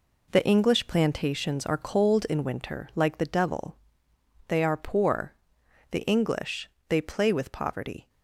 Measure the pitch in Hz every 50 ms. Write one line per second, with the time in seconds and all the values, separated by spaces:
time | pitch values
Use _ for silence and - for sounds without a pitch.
0 | _ _ _ _ _ _ - 190 - - 208 208 208 233 240 - - - - 170
1 | 160 151 147 - - 143 143 - - 165 143 139 - - 156 151 - - - 202
2 | 208 208 214 220 - - 160 151 139 131 123 131 - - - 127 - - - 170
3 | 156 156 - - 165 143 - 180 180 160 - - - - - _ _ _ _ _
4 | _ _ _ _ _ _ _ - - - 170 160 160 160 156 156 - - - 202
5 | 202 160 113 55 - - _ _ _ _ _ _ _ _ _ _ _ _ - -
6 | - - 208 233 220 - - - - - - - - _ _ _ _ _ 175 160
7 | 156 - - - 202 226 196 135 143 - - - - - - - - - - -
8 | - _ _ _